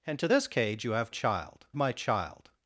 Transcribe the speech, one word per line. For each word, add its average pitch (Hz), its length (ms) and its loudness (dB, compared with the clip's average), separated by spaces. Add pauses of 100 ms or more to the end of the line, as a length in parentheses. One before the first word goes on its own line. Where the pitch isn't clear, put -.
And 151 140 -4
to 170 80 0
this 262 220 4
cage 110 380 0
you 117 60 0
have 113 200 0
child - 640 -2
my 139 180 0
child! - 580 -2 (140)